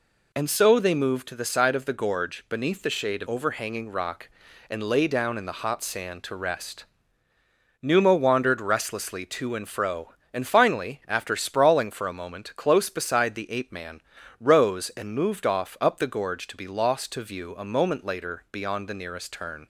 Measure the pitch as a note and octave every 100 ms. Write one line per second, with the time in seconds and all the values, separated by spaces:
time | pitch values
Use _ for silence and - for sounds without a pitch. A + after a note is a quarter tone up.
0 | _ _ _ C#3 C#3+ - G#3 A#3 F#3+ D#3
1 | C3+ B2+ - A#2+ A#2 C3 B2+ C3+ C3+ B2
2 | G#2+ F#2 F2 - _ A2+ C3 F#3+ C#3+ -
3 | A2 G2+ F#2+ B2 D3+ - A2 A2+ A2+ G2
4 | F2 E2+ - _ - - - A2 G#2+ B2
5 | D#3 C3 A#2 A#2 F#2 - A2+ A#2+ - G2+
6 | F2+ F2+ - F#2+ F#2 E2+ - - - _
7 | _ _ _ _ _ _ _ _ C3 F3
8 | G3 F#3 C3 B2+ B2+ A#2 G2+ A2 - G#2
9 | - F#2+ F#2 - B2 A2+ G2+ - G2 F2
10 | E2 _ _ B2 B2+ G#3+ A#3+ B2 F#2 C#3
11 | - A2+ - G#2+ - C3+ D3 D#3+ G#2+ -
12 | G2 F2 F2 F2 G#2+ - D3 E3+ G3+ -
13 | - A#2+ A#2+ A2 G#2+ A#2+ B2+ F2 E2 D#2+
14 | _ - - _ A#2 D#3 A2+ F#2 - -
15 | G#2+ A2+ F#3+ G3 A2+ F#2+ F#2 - C#3+ -
16 | C#3+ A2 F#2+ F2+ - - F#2+ G2+ A#2 C3
17 | - C3+ G#2+ F#2+ F2 F2 G2+ B2 F3+ C#3
18 | G2 F#2 F2 E2+ _ G#2 G2 G2+ G2+ G2
19 | F2+ F2 - - E2+ D#2